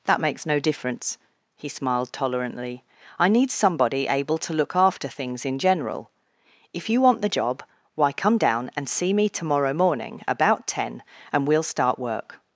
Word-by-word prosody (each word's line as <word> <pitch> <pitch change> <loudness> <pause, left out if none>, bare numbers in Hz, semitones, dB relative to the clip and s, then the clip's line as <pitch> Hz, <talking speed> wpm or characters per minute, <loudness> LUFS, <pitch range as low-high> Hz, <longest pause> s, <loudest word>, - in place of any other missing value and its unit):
"That - - +3
makes - - -2
no 150 -1 +2
difference," 140 -4 -3 0.4
he 145 - -9
smiled 125 -2 -2
tolerantly. 125 -1 -4 0.4
"I 175 - +6
need 245 +6 +4
somebody 135 - +2
able 140 +3 0
to 165 - -5
look 155 +2 -1
after 185 0 +3
things 125 -2 -7
in 135 0 -2
general. 185 +5 0 0.6
If - - -7
you 240 +3 +3
want 250 -3 +5
the 210 - +1
job, 130 -9 -1 0.3
why 145 -2 +2
come 210 +9 +2
down 120 - +1
and 140 -3 -4
see 180 +2 0
me 210 +1 +3
tomorrow 145 -6 0
morning 180 +2 0
about - - +2
ten - - -4 0.3
and 145 -1 +1
we'll 155 +1 +3
start 125 -5 0
work." 120 -3 -6
145 Hz, 170 wpm, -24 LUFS, 125-185 Hz, 0.6 s, I